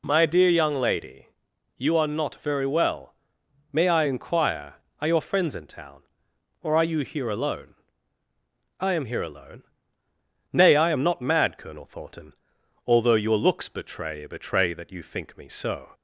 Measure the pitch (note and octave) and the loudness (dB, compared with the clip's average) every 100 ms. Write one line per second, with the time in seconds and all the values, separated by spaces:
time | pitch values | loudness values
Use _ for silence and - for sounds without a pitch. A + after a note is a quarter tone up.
0 | - D3+ E3 F3 F#3 E3+ D#3 C#3+ A#2+ F2+ | 2 2 4 4 4 4 2 2 0 0
1 | C#2 C2 - _ _ _ _ _ C3+ E3 | -4 -18 -20 _ _ _ _ _ 0 2
2 | D3+ D3+ D3+ - D3 C#3+ C3+ D#3 C#3+ D2+ | 2 -2 -4 -4 -4 -2 0 2 0 -2
3 | C2+ _ _ _ _ _ _ C#3+ F3+ E3 | -12 _ _ _ _ _ _ 0 2 2
4 | D3 B2+ - E3+ C3+ D#2 D2 - _ _ | 2 -2 -2 0 0 -2 -10 -20 _ _
5 | D#3 E3 - G3 E3+ G2 D#2 - C#2+ C#2 | 0 0 0 -2 -2 -4 -12 -16 -16 -18
6 | _ _ _ _ _ _ D#3+ D#3 E3 D#3+ | _ _ _ _ _ _ 0 0 2 -2
7 | C3 D3+ B2 G#2 C#3+ E2 C#2 _ _ _ | -2 -4 -4 -2 -2 -4 -10 _ _ _
8 | _ _ _ _ _ _ _ _ F#3+ F3 | _ _ _ _ _ _ _ _ -2 -2
9 | A#2+ A#2 E2+ C#2+ C2+ G#2+ _ _ _ _ | -2 -4 -4 -8 -16 -20 _ _ _ _
10 | _ _ _ _ _ C#3 F3+ D3 E3 C#3 | _ _ _ _ _ 4 6 6 4 2
11 | D#3 E3+ B2+ D#3+ A2+ - D#2+ D2+ C#2+ E2+ | 0 0 0 2 0 -2 -14 -14 -12 -12
12 | D2+ - D#2 _ _ _ _ _ - A#2+ | -12 -14 -18 _ _ _ _ _ 2 4
13 | A2+ A2+ G#2+ G#2+ C#3+ - - G2 - - | 6 2 4 2 2 0 -8 -10 -10 -8
14 | D#2+ D2+ D2 E2 - F#2+ F#2 E2 E2+ F2+ | -8 -8 -10 -12 -2 0 2 -2 -10 -12
15 | D#2 G2 D#2 - C#2 - A#2 E2 - - | -8 -10 -10 -16 -14 -6 -4 -4 -8 -20